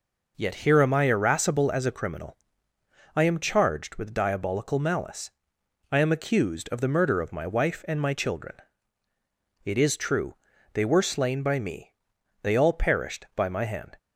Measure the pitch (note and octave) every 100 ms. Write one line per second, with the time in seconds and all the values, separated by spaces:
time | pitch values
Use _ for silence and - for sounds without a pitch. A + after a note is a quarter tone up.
0 | _ _ _ - G2+ - D3 D3+ C3 C#3
1 | C#3 G#2+ G#2+ D3+ - D3 C#3+ C3 B2+ -
2 | G2+ D2+ - _ _ _ _ _ _ _
3 | - - E3 E3+ - G#3+ C#3+ D2+ - -
4 | A2 A2 G2 G2 F#2+ F#2+ - C#3 D3+ F3
5 | - - - _ _ _ _ _ _ C#3
6 | D#3 D#3+ - A3 G#2+ E2 - A#2+ C3 D3
7 | F3 F#2 D#2+ D#2 E2+ A2 D3+ - - D3+
8 | C#3+ C#3 C3 E2 - - _ _ _ _
9 | _ _ _ _ _ _ - G2+ D3 -
10 | - B2 C#2+ - _ _ _ - G#2+ E3+
11 | G3 - B2+ C3+ C#3 C#3 G2 D#2 - _
12 | _ _ _ _ G#2 A2 D3+ E3 - G2+
13 | B1+ - - - F#2+ F#2 A2+ G2+ - -
14 | _